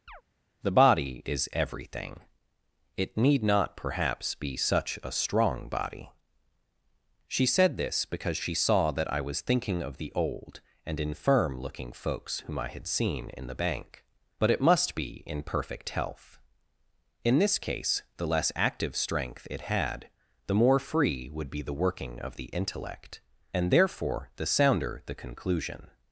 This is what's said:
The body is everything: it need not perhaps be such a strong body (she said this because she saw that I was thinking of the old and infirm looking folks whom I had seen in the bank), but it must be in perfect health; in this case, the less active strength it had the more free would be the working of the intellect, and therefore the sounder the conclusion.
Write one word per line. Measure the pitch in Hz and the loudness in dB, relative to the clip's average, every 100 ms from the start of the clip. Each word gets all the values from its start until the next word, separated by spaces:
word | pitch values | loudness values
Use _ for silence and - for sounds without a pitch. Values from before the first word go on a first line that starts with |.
| - 571 _ _ _ _ | -20 -20 _ _ _ _
The | 104 | 2
body | 95 135 98 69 62 - | 6 8 6 0 -6 -4
is | 71 - | -4 -2
everything: | - 71 - - 58 50 - - _ _ _ _ _ _ - | 0 0 -2 -8 -8 -8 -12 -18 _ _ _ _ _ _ -4
it | 95 - | -2 4
need | 131 139 | 4 4
not | 107 104 82 - | 4 4 2 -4
perhaps | 67 - 76 - - - | -6 0 -2 -2 -6 -4
be | 71 65 | -6 -4
such | - 87 - - | 0 0 0 -8
a | - | -6
strong | - - 107 107 62 55 | -4 0 4 2 2 -4
body | - 50 - - _ _ _ _ _ _ _ _ _ _ _ _ | -4 -4 -8 -14 _ _ _ _ _ _ _ _ _ _ _ _
(she | - | 0
said | 127 - 185 101 | 2 4 4 2
this | 67 - | -2 -2
because | - 85 90 | -4 -4 -2
she | 80 - | -2 -4
saw | 82 - 104 80 | -2 4 4 4
that | 71 80 | 2 -2
I | 73 | -2
was | 69 71 | -2 -4
thinking | - 123 - 90 | 0 0 0 -2
of | 78 | -4
the | 71 76 | -6 -4
old | 90 80 60 - - _ _ | 0 0 -2 -10 -18 _ _
and | - 76 | -6 -2
infirm | 76 73 - 135 78 64 | -2 0 4 4 4 -2
looking | 67 - 62 | -6 -8 -12
folks | - - 65 - - | -6 -4 -4 -6 -10
whom | - 73 | -6 -4
I | 60 | -4
had | - - | -8 -6
seen | - 110 69 58 | -2 -2 -2 -6
in | - 64 | -10 -10
the | 64 | -2
bank), | 87 64 - - _ _ _ _ | -2 -2 -8 -20 _ _ _ _
but | 107 | 2
it | 117 143 | 6 6
must | 175 - | 4 2
be | - 65 110 | -4 -6 -8
in | - 76 | -6 -6
perfect | - 76 - - - | -2 -4 -4 -8 -4
health; | - 50 - - - _ _ _ _ _ _ _ _ | -4 -4 -6 -20 -20 _ _ _ _ _ _ _ _
in | 120 135 | 2 4
this | 208 - | 4 0
case, | - 58 - - - - | -2 -4 -2 -4 -6 -4
the | 80 | 0
less | 80 - - | 2 0 0
active | 110 - 78 - | 0 0 -4 -4
strength | - 78 64 - - | -2 -2 -4 -8 -8
it | 73 | -8
had | - 104 67 55 - _ _ _ - | -2 -2 -2 -6 -14 _ _ _ 0
the | 101 | 4
more | 120 135 | 6 4
free | - 160 120 65 64 | 2 0 2 0 -6
would | 76 67 | -6 -4
be | 73 | -4
the | 71 71 | -4 0
working | 90 - 64 60 | 0 0 -10 -8
of | - - | -8 -8
the | 64 | -6
intellect, | 87 95 - 98 - - - _ _ _ | -4 -2 -4 -8 -10 -14 -20 _ _ _
and | 92 90 | 0 4
therefore | 135 185 - 73 58 - - | 4 4 0 -4 -4 -6 -6
the | - | -2
sounder | - 139 95 64 55 - | 4 4 4 0 -6 -10
the | - | -10
conclusion. | 64 58 90 87 - - - _ _ | -10 -6 0 0 -2 -10 -14 _ _